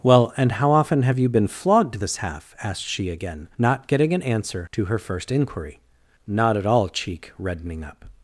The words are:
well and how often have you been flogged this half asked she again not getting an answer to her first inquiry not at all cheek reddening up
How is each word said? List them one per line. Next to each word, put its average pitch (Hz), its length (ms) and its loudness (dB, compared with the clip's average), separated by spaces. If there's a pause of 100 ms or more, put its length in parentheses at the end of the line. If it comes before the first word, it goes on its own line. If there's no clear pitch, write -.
well 123 320 6
and 127 180 2
how 139 180 2
often 151 320 4
have 127 160 2
you 127 100 2
been 110 180 2
flogged 175 540 0
this 98 180 -4
half 76 460 -10
asked 101 220 -6
she 95 240 -6
again 82 480 -10
not 123 300 2
getting 151 260 2
an 180 80 0
answer 107 500 -4
to 107 140 -2
her 107 120 -2
first 90 320 -6
inquiry 92 520 -2 (440)
not 110 300 2
at 98 100 -2
all 107 220 4
cheek - 500 -10
reddening 85 460 -8
up - 220 -18 (180)